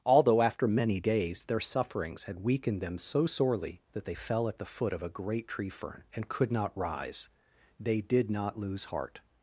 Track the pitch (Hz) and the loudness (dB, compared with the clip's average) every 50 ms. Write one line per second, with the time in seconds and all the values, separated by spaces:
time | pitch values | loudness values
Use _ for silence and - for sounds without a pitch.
0 | _ 123 127 120 120 123 113 117 117 117 - - 131 110 104 123 120 113 101 92 | _ 8 8 8 8 8 6 6 6 4 2 2 2 2 4 2 2 2 0 0
1 | 87 110 113 110 92 82 87 - - - 117 110 - - - 131 123 - - 110 | 0 2 2 2 0 -2 -4 -8 -4 -2 -2 -2 -2 0 0 -2 -2 0 -2 -4
2 | 82 82 78 - - - 98 90 92 117 131 135 - 123 104 92 92 87 87 90 | -4 -4 -6 -10 -10 -10 -10 -2 0 0 0 2 0 -2 -2 -2 -2 -4 -6 -6
3 | - - - 143 165 165 - - 139 131 120 98 82 80 - - _ _ _ 107 | -8 0 2 2 2 2 2 2 2 2 2 0 -2 -6 -10 -12 _ _ _ -8
4 | - - 87 - - - 117 113 117 113 - - 98 - - - 123 104 90 82 | -6 -6 -8 -8 -4 -2 0 0 0 0 -2 -6 -12 -12 -4 -4 -2 -2 -2 -4
5 | 87 87 - - 92 101 110 117 113 - - - 101 95 - - - - - - | -6 -8 -8 -6 -4 -4 -4 -4 -4 -6 -6 -6 -6 -6 -6 -8 -10 -10 -10 -12
6 | - _ - 117 107 _ - - 131 110 117 113 104 98 _ 95 90 85 78 71 | -18 _ -10 -10 -8 _ 0 0 0 2 2 -2 -2 -2 _ -4 -4 -4 -4 -6
7 | 67 65 67 - - - _ _ _ _ _ _ _ _ _ - 107 117 110 110 | -6 -4 -4 -6 -6 -6 _ _ _ _ _ _ _ _ _ -6 -2 -2 -2 -2
8 | 101 - 127 123 120 104 104 104 101 104 - 110 101 98 98 98 - - - 76 | 0 2 4 4 4 2 0 -2 -2 -4 -4 -4 -4 -4 -4 -6 -6 -4 -4 -4
9 | 67 - _ - _ _ _ _ | -4 -6 _ -20 _ _ _ _